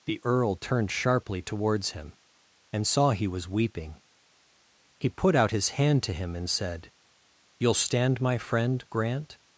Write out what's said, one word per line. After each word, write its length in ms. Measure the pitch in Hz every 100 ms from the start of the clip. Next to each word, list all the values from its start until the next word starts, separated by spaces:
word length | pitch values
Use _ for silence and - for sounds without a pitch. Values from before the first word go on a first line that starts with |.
The 140 | - 107
earl 320 | 120 127 117
turned 340 | 92 - 127 101
sharply 520 | - 127 127 - 92
towards 500 | - 107 107 107 92
him, 240 | - 71 - _ _ _ _ _
and 140 | 107 107
saw 240 | - 143
he 160 | 98 101
was 220 | 90 87
weeping. 520 | 101 113 - 80 78 _ _ _ _ _ _ _ _ _ _
He 100 | 131
put 260 | - 190
out 160 | 151 110
his 220 | 110 -
hand 320 | - 143 143
to 100 | -
him, 240 | 80 90 87
and 120 | 87
said, 440 | - 95 82 - _ _ _ _ _ _ _
"You'll 140 | 120
stand 480 | 110 - 123 127 123
my 160 | 127 120
friend, 480 | - 117 120 127 -
Grant?" 500 | 113 110 131 151 - _